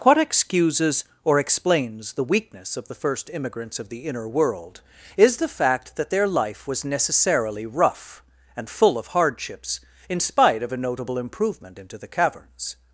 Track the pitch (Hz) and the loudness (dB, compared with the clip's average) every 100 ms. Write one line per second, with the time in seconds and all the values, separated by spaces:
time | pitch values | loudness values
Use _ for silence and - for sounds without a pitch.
0 | 254 294 302 - - 180 165 147 160 135 | 6 6 4 0 0 2 2 2 0 -2
1 | - _ 160 143 139 - 180 165 120 110 | -8 _ 2 2 2 -2 2 2 0 -8
2 | 110 - 127 208 220 95 92 - - - | -10 -6 -2 -2 -2 -18 -10 -10 -10 -6
3 | 151 127 - 165 131 117 113 - 104 120 | -4 -4 -8 -8 -8 -8 -10 -10 -10 -10
4 | 156 123 113 131 147 95 85 - _ - | -8 -8 -4 0 0 0 -12 -20 _ -20
5 | - - 233 233 320 - 139 127 - - | -10 6 6 6 -6 0 2 2 -4 -8
6 | 151 185 202 165 107 104 - 131 139 139 | -4 -2 0 0 -2 -6 -8 -6 -4 -4
7 | - - 196 147 110 104 113 131 160 - | -2 0 2 0 0 -6 -8 2 2 2
8 | - - _ _ _ - 113 - 214 120 | -20 -20 _ _ _ -12 -12 4 4 4
9 | - 175 160 117 - 98 - - _ _ | -2 0 0 0 -12 -12 -10 -10 _ _
10 | - 180 - - 240 113 117 127 127 123 | -8 -6 -2 4 4 4 -4 -4 -4 -4
11 | 123 127 123 - 220 180 92 92 95 110 | -4 -6 -6 -4 -4 -4 -16 -18 -16 -16
12 | 101 - 165 - - - - - _ | -8 0 0 -2 -20 -14 -14 -14 _